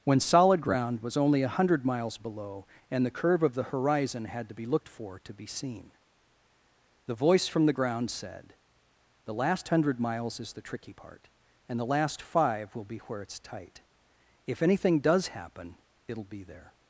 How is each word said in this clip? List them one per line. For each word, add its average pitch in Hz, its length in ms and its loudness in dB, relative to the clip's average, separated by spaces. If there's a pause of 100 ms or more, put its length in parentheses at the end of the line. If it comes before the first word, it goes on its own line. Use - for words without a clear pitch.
When 135 160 6
solid 180 420 6
ground 120 420 -2
was 120 120 -6
only 143 280 4
a 127 180 0
hundred 170 240 4
miles 120 320 -2
below 104 480 -10 (240)
and 127 160 2
the 123 120 -4
curve 170 260 2
of 139 120 2
the 127 100 -2
horizon 135 600 0
had 107 240 -8
to 107 60 -14
be 113 100 -10
looked 139 240 0
for 95 320 -14
to - 140 -16
be 104 120 -14
seen, - 460 -10 (1120)
the 123 100 -6
voice 156 340 4
from 160 180 2
the 151 80 4
ground 123 360 -2
said: 92 460 -12 (720)
"The 110 100 -10
last 147 360 -2
hundred 147 280 2
miles 117 400 -4
is 113 140 -10
the 110 100 -16
tricky - 300 -12
part, - 400 -20 (360)
and 120 140 -4
the 120 60 -2
last 143 340 0
five 113 560 0
will 110 80 -8
be 110 140 -12
where 101 240 -10
it's - 180 -14
tight. - 440 -16 (640)
If 127 160 -4
anything 175 380 4
does 170 280 2
happen, 87 500 -12 (280)
it'll 110 220 -8
be 98 160 -14
there. 82 300 -20 (160)